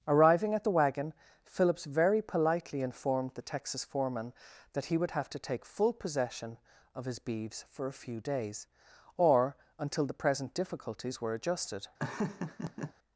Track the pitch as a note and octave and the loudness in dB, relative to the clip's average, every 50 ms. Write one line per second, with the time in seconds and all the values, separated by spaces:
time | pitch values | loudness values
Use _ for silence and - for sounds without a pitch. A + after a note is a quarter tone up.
0 | _ - D3 D3+ D#3 D#3+ E3+ E3+ G#3+ G#3+ G#3+ G#3+ - G#3+ F#3 E3 D3 C#3 - C#3+ | _ 4 6 8 8 8 8 6 4 0 -2 0 0 2 4 4 4 4 2 -2
1 | C#3 D#3+ - _ - _ _ _ _ - - - F#3 F3 E3 - - D3+ C#3 D#3+ | -6 -8 -8 _ -20 _ _ _ _ -12 0 2 4 4 4 0 -6 -2 2 4
2 | E3 F#3+ G#3+ G#3+ G#3 - - F3 D#3 D#3+ E3 F3 - - - C#3 C3 B2+ - - | 4 6 4 2 0 0 0 2 2 4 2 0 -2 -6 -4 -2 -2 -4 -4 -4
3 | - C#3 C3 C3 C3 C3 _ - - - - C3+ _ - - B2+ - _ - C#3 | -2 0 0 0 -2 -4 _ -10 -10 -8 -8 -8 _ -6 -8 -8 -10 _ -2 -2
4 | C3+ C3 B2+ A#2 A2+ A#2+ - _ - - - - - _ - C#3+ - - E3 D#3+ | -2 0 -2 -4 -6 -8 -10 _ -20 -20 -20 -20 -20 _ -6 -6 -2 -2 0 0
5 | F3 E3+ - D#3 - - - C#3+ - - C3 A#2 - - - - G#3 A#3 A#3 - | 0 0 -2 -4 -4 -4 -10 -10 -6 -6 -6 -6 -6 -12 -2 0 0 0 0 -2
6 | - F3 D3 C#3+ B2+ A#2 - - A#2 A2+ A#2 - _ _ _ _ _ _ _ C3+ | -8 -4 -2 -2 -2 -2 -4 -10 -10 -12 -12 -14 _ _ _ _ _ _ _ -8
7 | A#2+ C3 A#2+ - _ B2+ A2+ A2 A2 A2 - - - _ _ - C3+ C3 C3+ - | -8 -8 -8 -6 _ -6 -4 -4 -6 -8 -10 -14 -16 _ _ -8 -8 -8 -8 -10
8 | - B2+ A#2+ A2+ A2 C#3+ C#3+ C3 A2+ G#2 G#2 - - _ _ _ _ - - - | -10 -10 -10 -8 -4 -4 -2 -2 -4 -4 -8 -10 -14 _ _ _ _ -20 -20 -20
9 | _ - _ - F3 D#3+ C#3 A#2+ B2 C#3 - _ _ _ _ - D3+ C#3+ - E3+ | _ -16 _ 4 6 6 8 6 6 2 -2 _ _ _ _ -8 -8 -4 -2 -2
10 | D3 C3 - - - D3 C3+ C3+ C3+ B2 _ - F#3 - - C#3+ - A#2+ G#2+ - | -2 -2 -4 -2 0 0 0 0 -4 -6 _ -4 -4 -4 -6 -8 -8 -10 -10 -6
11 | - B2 B2+ - A#2 A2+ A2+ A2+ - E3+ F3 - - - G#2+ F#2+ - - _ _ | -8 -8 -6 -4 -4 -4 -4 -4 -2 -4 -4 -4 -6 -8 -8 -10 -10 -14 _ _
12 | - - - - G#3+ - - - E3+ D#3 - - - E3 - - F3 D3 _ _ | -8 -8 -4 -4 -6 -6 -4 -8 -10 -10 -8 -10 -10 -10 -8 -10 -10 -10 _ _
13 | _ _ _ | _ _ _